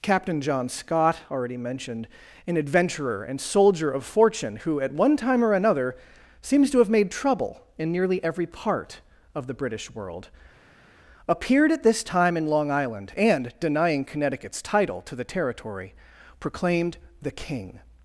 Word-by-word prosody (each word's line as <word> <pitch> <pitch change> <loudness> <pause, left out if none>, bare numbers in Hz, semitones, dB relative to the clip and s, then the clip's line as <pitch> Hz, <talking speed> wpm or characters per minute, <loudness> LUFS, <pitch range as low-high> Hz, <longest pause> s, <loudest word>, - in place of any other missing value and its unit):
Captain 185 -6 0
John 135 -3 -1
Scott, 165 +5 +1
already 125 -2 -5
mentioned, 120 -2 -8 0.4
an 170 -1 -1
adventurer 150 - 0
and 135 +4 -8
soldier 170 +1 +4
of 135 0 -4
fortune 220 - +2
who 150 +2 -3
at 135 0 -3
one 205 - +4
time 255 -2 +2
or 220 -2 +4
another 185 -11 +2 0.5
seems 275 0 +4
to 255 - +4
have 235 - +6
made 210 -4 +3
trouble 270 -2 -2 0.2
in 160 +1 -3
nearly 185 +1 0
every 165 +1 -2
part 165 - -5 0.3
of - - -6
the - - -7
British - - -7
world, - - -12 1.0
appeared 290 +5 +4
at 320 -1 -1
this 225 0 +4
time 175 -4 +2
in 160 -1 -1
Long 150 -1 +1
Island 120 -9 -3
and, 190 - +2
denying 155 -2 +1
Connecticut's 140 -1 -4
title 205 -3 0
to 145 - -13
the 125 - -6
territory, 110 - -6 0.5
proclaimed 175 -1 -1 0.2
the - - -6
King. - - -10
165 Hz, 155 wpm, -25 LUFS, 135-205 Hz, 1.0 s, have